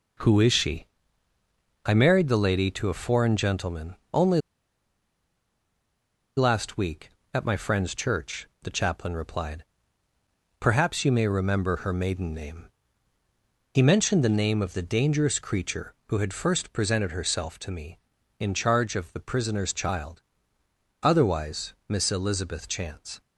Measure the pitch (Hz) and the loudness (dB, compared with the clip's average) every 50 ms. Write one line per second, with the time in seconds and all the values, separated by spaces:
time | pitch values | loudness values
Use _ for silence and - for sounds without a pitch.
0 | _ _ _ _ - 120 104 104 107 120 - - - - 73 - - _ _ _ | _ _ _ _ 4 6 6 6 6 4 4 2 0 -2 -4 -6 -10 _ _ _
1 | _ _ _ _ _ _ _ _ _ _ _ _ _ _ _ _ _ - 107 110 | _ _ _ _ _ _ _ _ _ _ _ _ _ _ _ _ _ 2 4 6
2 | 123 165 185 190 175 135 123 107 101 95 92 92 95 95 - - - 98 90 - | 6 6 6 6 4 4 2 4 4 4 4 2 2 0 0 -2 -2 -2 -2 -4
3 | - - 120 120 117 117 110 101 - 101 98 92 - 90 85 80 78 85 95 _ | -2 0 2 2 4 2 2 2 2 0 0 0 -4 -6 -6 -6 -8 -10 -14 _
4 | _ _ - 147 180 190 180 160 - _ _ _ _ _ _ _ _ _ _ _ | _ _ 0 2 2 4 2 0 -2 _ _ _ _ _ _ _ _ _ _ _
5 | _ _ _ _ _ _ _ _ _ _ _ _ _ _ _ _ _ _ _ _ | _ _ _ _ _ _ _ _ _ _ _ _ _ _ _ _ _ _ _ _
6 | _ _ _ _ _ _ _ 135 131 123 117 104 - - - - 101 85 78 _ | _ _ _ _ _ _ _ 2 4 4 2 2 -2 -6 -4 -2 -2 -2 -4 _
7 | - - _ _ _ _ - 131 - 120 104 - - - 110 101 92 85 - - | -16 -20 _ _ _ _ -6 -2 0 0 -2 -2 0 0 0 0 0 -2 -4 -4
8 | - - 110 80 69 - - - - _ _ _ - - - - 107 87 85 - | -2 -2 -2 -2 -4 -8 -12 -14 -14 _ _ _ -12 -8 -4 -2 -2 -2 -2 -2
9 | - 92 87 82 80 - - 90 82 76 80 82 - _ _ _ _ _ _ _ | -6 -6 -4 -4 -6 -6 -6 -6 -6 -6 -10 -12 -16 _ _ _ _ _ _ _
10 | _ _ _ _ _ _ _ _ _ _ _ _ - 120 110 135 165 170 - - | _ _ _ _ _ _ _ _ _ _ _ _ 0 2 4 4 2 0 -2 0
11 | - 143 123 117 113 104 98 98 92 98 98 98 90 92 87 - - 98 90 90 | 0 2 2 4 2 2 2 0 0 2 0 0 0 0 -2 -2 -2 -4 -2 -2
12 | 92 95 95 90 92 82 78 78 76 73 80 82 78 - _ _ _ _ _ _ | -2 -2 -2 -2 -4 -6 -6 -8 -10 -12 -12 -14 -18 -20 _ _ _ _ _ _
13 | _ _ _ _ _ _ _ _ _ _ _ _ _ _ _ 135 127 135 185 220 | _ _ _ _ _ _ _ _ _ _ _ _ _ _ _ 4 6 6 4 4
14 | 208 - 208 175 127 110 107 104 104 107 110 107 101 92 - 98 87 - 110 113 | 2 2 2 2 4 4 2 2 2 2 0 0 -2 -2 -4 -6 -6 -2 0 0
15 | 135 151 147 147 147 143 - - - - - 95 85 - - 90 85 - _ _ | 0 2 0 0 0 0 -2 -4 -4 -4 -4 -4 -4 -4 -8 -8 -10 -12 _ _
16 | _ - 117 101 104 101 - - - 170 185 - - - _ - 107 95 113 110 | _ -4 -2 -2 -2 -2 -4 -4 -2 -2 -2 -2 -4 -6 _ -4 0 0 0 0
17 | 101 87 80 90 78 - - - 76 80 - - - - 92 82 76 80 87 _ | 0 -2 -4 -6 -4 -4 -4 -4 -6 -8 -12 -12 -10 -10 -8 -8 -10 -14 -18 _
18 | _ _ _ _ _ _ _ _ 113 101 95 - - 117 117 120 120 107 - 101 | _ _ _ _ _ _ _ _ -4 -4 -2 0 2 2 2 2 2 0 -4 -6
19 | 87 - _ - - - - 131 117 110 107 101 95 - - - - 90 95 85 | -6 -6 _ -14 -8 -4 -4 -2 -2 -2 -2 -2 -4 -4 -4 -4 -4 -4 -4 -4
20 | 73 76 82 _ _ _ _ _ _ _ _ _ _ _ _ _ _ _ _ _ | -6 -10 -14 _ _ _ _ _ _ _ _ _ _ _ _ _ _ _ _ _
21 | - 143 170 165 135 98 85 78 76 76 - - - - - _ _ - 107 98 | 0 2 4 4 4 2 2 -2 -4 -8 -10 -12 -12 -14 -16 _ _ -6 -4 -2
22 | - - 104 92 95 101 101 92 95 82 85 76 - - - - 90 78 76 - | -2 -2 -2 -2 -2 -2 -2 -4 -4 -6 -8 -10 -8 -10 -8 -8 -8 -10 -10 -16
23 | _ - - - _ _ _ | _ -18 -18 -18 _ _ _